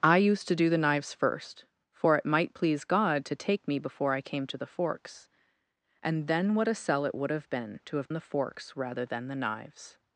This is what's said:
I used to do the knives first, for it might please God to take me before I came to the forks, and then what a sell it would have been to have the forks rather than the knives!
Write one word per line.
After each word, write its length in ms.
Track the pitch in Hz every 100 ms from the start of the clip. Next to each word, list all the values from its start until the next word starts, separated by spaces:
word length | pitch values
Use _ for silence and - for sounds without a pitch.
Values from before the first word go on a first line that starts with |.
I 140 | 156 180
used 300 | 202 202 -
to 80 |
do 140 | 170 165
the 100 | 165
knives 340 | 151 147 -
first, 520 | - 135 - - - _ _ _
for 240 | _ 165
it 100 | 151
might 300 | - 156 175
please 300 | - 170 147
God 380 | - 185 208 147
to 100 | -
take 320 | 143 - 202 -
me 100 | 143
before 360 | 139 - 139
I 80 | 135
came 260 | - 143 135
to 100 | 135
the 80 |
forks, 640 | 131 - 170 - - - - _ _ _ _ _ _ _
and 260 | - 160 151
then 280 | 165 196
what 120 | 214 220
a 60 |
sell 320 | 220 - 143
it 80 | 143
would 160 | 127 139
have 180 | 151 -
been 280 | 127 110 104
to 120 | - 147
have 120 | 135
the 60 | 160
forks 560 | - 147 131 - -
rather 300 | - 127 120
than 240 | 123 117 127
the 60 |
knives! 640 | 135 120 110 147 - - _ _